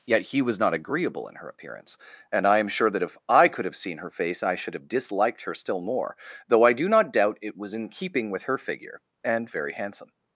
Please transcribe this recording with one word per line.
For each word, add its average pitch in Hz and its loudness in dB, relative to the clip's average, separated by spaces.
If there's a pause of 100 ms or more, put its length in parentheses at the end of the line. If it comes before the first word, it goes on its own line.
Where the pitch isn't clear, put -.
Yet 110 2
he 139 -2
was 117 0
not 101 4
agreeable 82 -4
in - -18
her - -14
appearance; - -16 (360)
and 98 2
I 104 6
am 107 2
sure 110 2
that 95 4
if - -4 (100)
I 143 8
could - -4
have 85 -6
seen 82 -8
her 85 -12
face 87 -4
I 92 0
should - -8
have 71 -12
disliked 110 -2
her 90 -8
still 98 -4
more, 92 -6 (300)
though 113 8
I 120 8
do 143 -2
not 214 4
doubt 104 2
it 104 -12
was 101 -10
in 110 -6
keeping 131 -4
with 92 -6
her 131 -2
figure, - -10 (200)
and 117 -2
very 73 -6
handsome." - -10 (240)